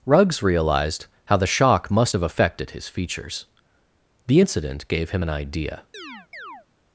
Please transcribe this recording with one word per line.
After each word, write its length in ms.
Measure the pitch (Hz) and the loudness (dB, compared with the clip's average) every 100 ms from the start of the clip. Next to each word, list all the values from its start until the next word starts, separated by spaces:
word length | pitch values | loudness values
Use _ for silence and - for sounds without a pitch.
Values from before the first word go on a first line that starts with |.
Ruggs 360 | - 156 202 147 | 4 4 4 2
realized 640 | 98 87 80 69 76 - - _ | 2 2 2 0 0 -6 -16 _
how 120 | - 101 | 0 2
the 100 | 92 | 2
shock 440 | - 135 95 - | 4 4 4 2
must 240 | 101 120 | 0 2
have 100 | 101 | 0
affected 480 | 82 - 90 - 67 | -2 0 0 0 -10
his 180 | - - | -10 -12
features. 580 | - 87 - - - - _ _ _ _ _ _ _ - | -8 -8 -8 -12 -14 -16 _ _ _ _ _ _ _ 2
The 120 | 147 | 4
incident 500 | 196 - 73 69 - | 4 0 -6 -8 -4
gave 220 | 82 82 | -4 -2
him 120 | 92 | -4
an 80 | 82 | -4
idea. 540 | 73 71 78 71 - _ 403 320 233 - 605 - 807 _ _ _ | -4 -6 -6 -6 -10 _ -18 -16 -18 -18 -20 -18 -20 _ _ _